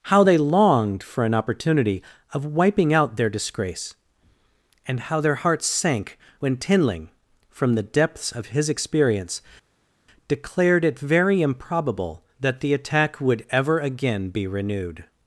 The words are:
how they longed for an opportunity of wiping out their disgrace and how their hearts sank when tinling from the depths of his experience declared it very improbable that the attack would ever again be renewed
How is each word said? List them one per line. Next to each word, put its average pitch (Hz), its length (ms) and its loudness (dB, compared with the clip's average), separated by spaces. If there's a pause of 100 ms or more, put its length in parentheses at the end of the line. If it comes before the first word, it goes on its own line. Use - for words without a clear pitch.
how 202 180 4
they 185 160 6
longed 143 640 2
for - 220 -2
an 110 80 2
opportunity 113 680 0 (300)
of 143 140 -6
wiping 165 480 2
out 143 220 2
their 113 140 0
disgrace 98 640 -6 (920)
and 127 140 -4
how 160 180 -4
their 147 160 0
hearts 165 300 -2
sank - 520 -2 (220)
when 131 180 -2
tinling 123 520 0 (400)
from 127 240 0
the 110 100 0
depths - 480 -2
of 117 160 -10
his 147 220 -2
experience 123 720 0 (880)
declared 175 560 0
it 135 160 0
very 175 420 2
improbable 131 800 -4 (160)
that 131 200 -2
the 143 140 0
attack 151 460 -2
would 123 320 0
ever 139 280 0
again 123 520 -2
be 101 140 -4
renewed 98 600 -6 (220)